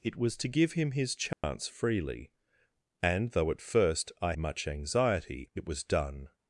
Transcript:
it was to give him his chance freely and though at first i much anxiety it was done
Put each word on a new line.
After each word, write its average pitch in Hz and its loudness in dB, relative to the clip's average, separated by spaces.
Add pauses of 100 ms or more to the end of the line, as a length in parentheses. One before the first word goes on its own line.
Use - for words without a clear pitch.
it 113 -4
was 120 0
to - -4
give 156 2
him 156 0
his 131 -2
chance - -4
freely 80 -2 (720)
and 92 2
though 80 2
at - -2
first 87 2 (100)
i 87 0
much 78 -4
anxiety 73 -2
it - -8
was 76 -4
done 69 -2 (180)